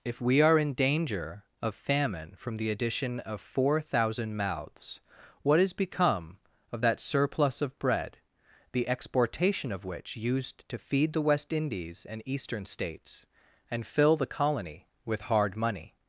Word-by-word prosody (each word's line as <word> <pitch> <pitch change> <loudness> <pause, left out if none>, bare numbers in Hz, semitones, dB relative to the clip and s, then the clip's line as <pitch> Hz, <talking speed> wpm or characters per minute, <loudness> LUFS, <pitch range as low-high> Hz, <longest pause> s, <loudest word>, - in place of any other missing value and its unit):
If 120 -1 -6
we 125 +4 +5
are 160 +1 +8
in 150 -2 +1
danger 125 - 0 0.2
of 110 -2 -2
famine 120 - -1
from 115 +4 -7
the 110 0 -1
addition 120 +3 -2
of 110 -3 -7
four 140 +8 +1
thousand 115 -6 -1
mouths, 100 -6 -5 0.4
what 150 +3 +6
is 185 0 +4
become 175 - 0 0.3
of 120 - -6
that 115 -1 +3
surplus 140 -1 +3
of 140 -2 -3
bread, - - 0 0.6
the 125 -1 -1
exportation 130 - +1
of 95 +1 -8
which 90 -2 -7
used 125 +3 -3
to 120 - -5
feed 145 +5 +1
the 160 - 0
West 150 0 +2
Indies 95 - -3
and 110 +1 -9
Eastern 130 -6 -1
States, - - -4 0.4
and 115 -2 -4
fill 150 +7 +5
the 135 -4 -1
colony 120 - -2 0.2
with 110 -4 -3
hard 105 -4 +1
money? 110 -7 -3
125 Hz, 155 wpm, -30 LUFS, 110-145 Hz, 0.6 s, are